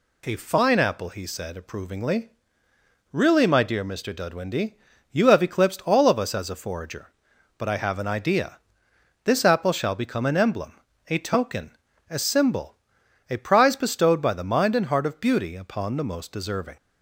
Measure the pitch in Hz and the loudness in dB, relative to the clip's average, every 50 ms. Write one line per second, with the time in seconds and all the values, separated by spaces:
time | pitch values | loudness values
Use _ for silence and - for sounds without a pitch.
0 | _ _ _ _ - 135 110 - - - - 208 240 262 254 202 131 101 92 - | _ _ _ _ -8 -8 -8 -8 -6 0 0 2 2 4 4 2 2 0 -2 -4
1 | 92 87 - 104 92 - - - 85 82 85 92 - - - 104 95 87 98 95 | -10 -10 -10 -10 -10 -10 -10 -10 -10 -10 -10 -14 -14 -10 -10 -10 -8 -8 -8 -6
2 | 110 135 185 233 226 - _ _ _ _ _ _ _ _ _ _ _ _ _ _ | -2 -2 -2 -2 -4 -8 _ _ _ _ _ _ _ _ _ _ _ _ _ _
3 | _ _ - 143 269 320 330 311 262 185 147 127 113 98 117 104 98 98 98 92 | _ _ -2 0 2 4 4 4 4 4 4 4 4 2 -2 -4 -4 -6 -8 -8
4 | - 101 92 - 90 85 80 90 92 95 110 151 208 214 _ _ _ _ _ _ | -10 -10 -10 -8 -10 -10 -8 -10 -8 -6 -4 -4 -4 -6 _ _ _ _ _ _
5 | _ _ - 135 214 262 220 160 180 180 - - 185 190 190 - - 175 196 254 | _ _ -2 2 6 6 6 6 4 -2 2 2 0 0 0 -6 0 2 4 6
6 | 294 254 156 110 98 - - 101 90 - 92 - - 104 90 85 82 80 - 85 | 6 4 4 2 -2 -4 -4 -6 -6 -8 -10 -10 -8 -8 -8 -8 -10 -12 -14 -16
7 | - _ _ _ _ _ _ _ _ _ _ _ 113 107 107 101 - 101 95 95 | -16 _ _ _ _ _ _ _ _ _ _ _ -4 -4 -2 -2 -2 -4 -4 -2
8 | 101 104 104 107 104 160 196 175 87 - - _ _ _ _ _ _ _ _ _ | -4 -4 -4 -2 -2 -2 -2 -2 -2 -6 -12 _ _ _ _ _ _ _ _ _
9 | _ _ _ _ _ - 262 262 - 190 165 160 - 190 170 - - 104 98 98 | _ _ _ _ _ 0 0 4 4 4 4 4 2 -2 -2 0 -2 -4 -2 -4
10 | 120 - - 117 120 135 147 175 214 233 180 101 78 - _ _ _ _ _ _ | -6 -6 -4 -4 -2 0 0 2 2 0 0 -4 -10 -12 _ _ _ _ _ _
11 | _ - 156 165 - - - 247 247 - - 107 - - _ _ _ _ _ _ | _ -6 -6 -6 -2 0 0 0 0 -2 -6 -10 -10 -10 _ _ _ _ _ _
12 | _ _ 165 143 - - - 277 285 262 170 98 69 - _ _ _ _ _ _ | _ _ -8 -6 -6 0 2 2 2 2 0 -2 -8 -10 _ _ _ _ _ _
13 | _ _ _ _ _ _ 127 117 _ - 196 220 254 277 269 - 262 226 - - | _ _ _ _ _ _ -8 -8 _ 4 6 6 6 6 4 0 -4 -6 0 2
14 | 170 165 165 156 143 123 98 87 90 95 110 143 185 214 208 247 196 131 147 139 | 4 4 4 4 2 -2 -2 -2 -2 0 0 2 2 2 0 -2 -2 0 0 0
15 | 139 151 143 _ - 240 262 202 101 82 85 92 95 - - 107 98 104 120 147 | 0 -2 -6 _ -2 0 0 0 -2 -4 -10 -12 -14 -10 -6 -6 -4 -4 -4 -4
16 | 151 110 87 85 82 - - 107 90 104 101 98 90 85 82 _ _ _ _ _ | -4 -4 -6 -8 -10 -10 -10 -10 -6 -4 -6 -6 -6 -8 -16 _ _ _ _ _